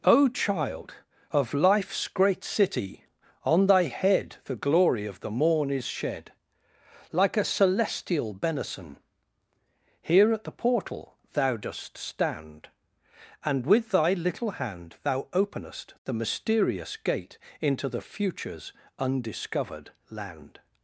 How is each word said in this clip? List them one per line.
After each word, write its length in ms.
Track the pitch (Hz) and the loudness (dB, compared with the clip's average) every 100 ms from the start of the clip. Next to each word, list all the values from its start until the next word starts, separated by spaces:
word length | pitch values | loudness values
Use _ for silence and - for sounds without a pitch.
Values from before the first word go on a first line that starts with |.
O 260 | - 254 277 | 6 6 4
child! 640 | - - 196 127 82 - - _ _ _ | 2 -2 0 -2 -4 -10 -20 _ _ _
Of 240 | 147 123 | 0 0
life's 540 | 143 180 208 - - - | 2 4 4 0 -8 -8
great 360 | - 196 185 | 2 2 2
city! 600 | - - 196 127 95 - _ _ _ _ | -6 0 0 0 -6 -10 _ _ _ _
on 240 | 131 170 190 | 2 4 6
thy 160 | 185 | 4
head 540 | 160 - 190 180 85 - | 2 0 2 2 0 -14
The 100 | - | -8
glory 500 | 120 143 165 180 117 | -4 2 4 4 2
of 140 | 104 92 | -2 -6
the 100 | 110 | -6
morn 400 | 113 160 160 139 | 0 2 2 0
is 160 | 139 | -2
shed, 460 | - - 135 90 - _ _ _ _ _ _ - - | -4 -6 -4 -6 -12 _ _ _ _ _ _ -20 -4
Like 240 | 160 196 220 | 0 2 2
a 80 | |
celestial 880 | - - 190 196 226 - - 160 113 | -2 2 4 4 -2 -4 -2 -2 -2
benison! 680 | 101 165 151 104 - 82 69 _ _ _ _ _ _ _ _ _ _ | -2 -2 -2 -6 -8 -12 -16 _ _ _ _ _ _ _ _ _ _
Here 320 | - 175 220 | 2 4 6
at 140 | 220 - | 2 -6
the 100 | - | -2
portal 600 | 240 240 - 85 80 _ _ | 0 0 -2 -10 -10 _ _
thou 240 | - 135 113 | -2 0 0
dost 400 | 110 - - - | -6 -10 -14 -14
stand, 720 | - - 165 98 78 78 - _ _ _ _ - - - | -14 -2 -2 -2 -12 -18 -20 _ _ _ _ -20 -20 -8
And 220 | 156 139 123 | -2 0 4
with 260 | 226 226 | 4 4
thy 220 | 185 160 | 2 2
little 380 | 190 165 - 226 | 0 -2 -2 -6
hand 440 | - 123 87 85 - | -4 -6 -6 -14 -6
Thou 240 | 143 131 - | -2 -2 -2
openest 640 | - 101 - 82 - - - - | -2 -2 -4 -10 -14 -18 -14 -6
the 80 | |
mysterious 840 | 113 117 - - 220 160 95 80 - | -4 -4 -4 0 2 2 0 -8 -6
gate 420 | - 127 87 - - - | -4 -4 -6 -20 -20 -4
Into 300 | 147 131 139 | -2 0 -2
the 120 | 113 | -6
future's 680 | - - 202 - 107 82 - _ _ - | -8 -4 -4 -2 -10 -10 -14 _ _ -4
undiscovered 920 | 131 135 120 - - 151 127 78 - _ _ | -2 0 -4 -8 -6 -4 -4 -8 -14 _ _
land. 500 | 107 101 80 73 - _ _ | -10 -10 -12 -18 -20 _ _